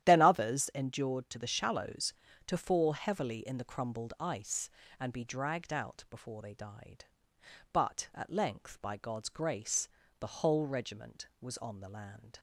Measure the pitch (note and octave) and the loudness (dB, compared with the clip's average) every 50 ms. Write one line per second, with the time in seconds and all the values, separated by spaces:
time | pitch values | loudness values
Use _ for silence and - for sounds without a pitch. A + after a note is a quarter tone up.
0 | _ F#3 F3 E3 D#3 E3+ F#3 - G#2+ A2 B2+ C#3 - - - C#3 C3+ C3 - C#3+ | _ 10 10 12 12 10 8 8 2 0 0 0 -2 -2 -2 -4 -4 -2 -2 -2
1 | C#3 C3 C3 C3 B2+ _ - B2 A#2+ A#2+ - - G3+ A3+ G#3+ - - - - - | -2 0 -2 -4 -4 _ -10 -8 -6 -4 -2 0 0 0 0 0 -2 -4 -6 -4
2 | - - - _ - - - - - - F#3 E3+ - - F#3 E3+ D#3+ D#3 D3 - | -6 -6 -6 _ -20 -20 -20 -18 -4 -4 -4 -4 0 2 4 4 6 4 2 0
3 | - G#3+ G3+ - C#3+ A#2+ A2+ A2 - - C3 B2 A#2+ - - - C3 A#2+ A#2 A#2 | -2 -2 -2 0 -2 -4 -4 -6 -6 -6 -6 -6 -6 -6 -4 -4 -4 -2 -2 -6
4 | A#2 A#2 - - D#3 F3+ D3 G2+ G#2+ - - - - - - - - - - - | -8 -8 -8 -6 -4 -4 -4 -6 -6 -6 -6 -6 -6 -10 -14 -20 -20 -20 -10 -6
5 | C3 B2 A#2 B2 A#2+ - - B2+ C3+ D3 D#3+ E3+ E3 - D3+ C#3+ A2 A2 - - | -6 -6 -4 -6 -8 -6 -4 -4 -2 -2 -2 -4 -4 -4 -4 -4 -4 -6 -10 -16
6 | - _ - - - A#2+ A2+ G#2+ G#2+ G#2 G#2 - G#2 G#2 G2+ A2 - - - - | -16 _ -16 -14 -12 -12 -12 -10 -12 -12 -12 -12 -12 -14 -12 -16 -18 -18 -20 -20
7 | - _ _ _ _ _ _ _ - - - - - _ - F3 C3+ - - - | -20 _ _ _ _ _ _ _ -20 -20 -20 -20 -20 _ 2 2 2 2 0 -8
8 | - - - - - - - G3+ G#3 C3+ G2 - _ - - - - G#2 G#2 G2 | -10 -10 -10 -10 -10 -4 0 0 0 0 -2 -6 _ -18 -14 -8 -6 -6 -6 -6
9 | - A#2+ A2 A2 G#2+ - _ - D#3+ E3 C3 G2+ A2+ - - - - - _ _ | -6 -6 -6 -6 -6 -8 _ -2 -2 -2 -2 -4 -4 -2 -2 -2 -2 -4 _ _
10 | _ _ _ _ - B2 - - - D#3+ D#3 D#3 D3+ C#3 C3+ B2+ A2+ - G#2 G#2 | _ _ _ _ -8 -8 -4 2 4 4 6 4 2 0 -2 -2 -4 -4 -10 -12
11 | A#2 A#2 A2 - - - _ _ - B2+ A#2+ - A#2 A#2 G#2 G2 F#2+ F#2+ G#2 G#2+ | -12 -16 -16 -18 -18 -20 _ _ -10 -10 -8 -8 -8 -8 -8 -10 -12 -12 -12 -12
12 | G#2 G2 G2+ A2 A2+ G#2+ - - | -12 -12 -14 -16 -18 -20 -20 -20